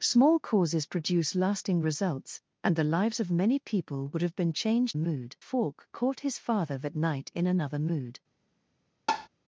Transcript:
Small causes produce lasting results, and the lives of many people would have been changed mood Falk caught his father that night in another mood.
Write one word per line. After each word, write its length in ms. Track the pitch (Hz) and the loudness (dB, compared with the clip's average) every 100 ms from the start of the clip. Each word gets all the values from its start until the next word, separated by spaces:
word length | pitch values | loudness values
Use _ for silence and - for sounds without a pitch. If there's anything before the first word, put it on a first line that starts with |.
Small 360 | - 240 285 320 | 4 4 6 4
causes 480 | - 208 165 160 - | 2 2 2 0 -2
produce 480 | 175 156 175 156 | -4 0 0 2
lasting 460 | 185 185 202 - 175 | 0 0 0 0 0
results, 600 | 156 147 190 135 - - _ _ | 0 0 -2 -2 -6 -18 _ _
and 120 | 175 | 0
the 80 | 165 | 2
lives 360 | 151 165 220 220 | 2 2 0 0
of 100 | 180 | 0
many 300 | 170 202 269 | 2 2 0
people 480 | - 202 - 139 139 | 0 -2 -2 -6 -4
would 160 | 160 | -2
have 120 | 175 | -2
been 160 | - 170 | 0 0
changed 460 | 156 220 233 247 | 0 0 0 0
mood 400 | 151 170 143 123 - | 0 -2 -2 -6 -14
Falk 480 | - 262 170 - - | -4 -2 -2 -4 -20
caught 280 | - 254 269 | -2 -2 0
his 160 | 277 - | -6 -4
father 400 | - 220 160 135 | -2 -2 0 -4
that 180 | 147 165 | -4 -2
night 340 | 165 139 - | 0 -2 -4
in 140 | - 180 | -2 0
another 320 | 180 143 147 | 0 0 -2
mood. 400 | 156 165 123 - _ _ _ _ _ _ _ _ - - - _ _ | -2 -2 -4 -12 _ _ _ _ _ _ _ _ -4 -4 -6 _ _